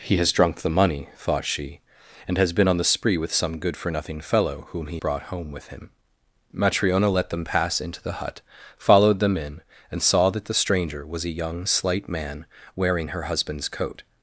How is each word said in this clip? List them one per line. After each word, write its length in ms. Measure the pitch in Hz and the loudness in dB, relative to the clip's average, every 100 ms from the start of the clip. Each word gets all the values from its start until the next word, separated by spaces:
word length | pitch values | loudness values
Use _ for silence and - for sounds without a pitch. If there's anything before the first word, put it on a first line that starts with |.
"He 160 | - 92 | 2 2
has 140 | 85 | 2
drunk 300 | - 87 - | 4 4 4
the 80 | 85 | 0
money," 400 | 82 95 73 69 | 4 4 2 -8
thought 300 | - - 73 | -8 -2 -2
she, 360 | - - 71 - _ _ - - - | -2 -6 -8 -12 _ _ -20 -16 -4
"and 100 | 90 | 0
has 160 | 92 | 2
been 140 | 87 92 | 4 4
on 100 | 87 | 4
the 60 | |
spree 360 | 85 - 117 87 | 0 0 0 0
with 120 | 80 | 0
some 280 | - 82 80 | -2 -2 -2
good 180 | 87 80 | -6 -4
for 140 | 87 | -4
nothing 280 | 78 - 76 | -4 -6 -10
fellow 460 | - 113 85 71 - | 0 2 2 -4 -8
whom 160 | 87 76 | -8 -6
he 140 | 80 | -4
brought 280 | 78 71 | -4 -4
home 280 | - 90 78 | -6 -8 -8
with 160 | 71 - | -12 -12
him." 220 | - - _ _ _ _ _ _ | -16 -16 _ _ _ _ _ _
Matryona 560 | 92 98 - 95 92 104 | 0 0 2 2 4 2
let 200 | 92 - | 2 0
them 140 | 85 | -6
pass 380 | 82 87 85 - | -2 0 0 -4
into 200 | 80 - | -6 -8
the 180 | 87 - | -8 -6
hut, 200 | 73 - _ - - _ | -8 -10 _ -20 -20 _
followed 420 | - 101 104 98 | 6 8 8 4
them 160 | 101 90 | 2 0
in, 240 | 73 78 _ - _ | -4 -10 _ -20 _
and 100 | 85 | -2
saw 280 | - 92 95 | 2 4 4
that 160 | 104 - | 2 -2
the 80 | |
stranger 520 | - - 95 82 73 76 | -2 2 0 0 -6 -8
was 200 | 82 85 | -6 -4
a 120 | 80 | -4
young, 280 | 80 85 92 | -4 -4 -2
slight 420 | - 92 92 - | 0 0 -2 -2
man, 380 | 82 73 76 - - - - | -6 -6 -8 -14 -20 -14 -2
wearing 320 | 90 87 78 | 0 0 -2
her 140 | 82 | -6
husband's 440 | 80 82 - 78 - | -4 -4 -4 -6 -8
coat. 360 | - 78 - - _ | -6 -6 -6 -20 _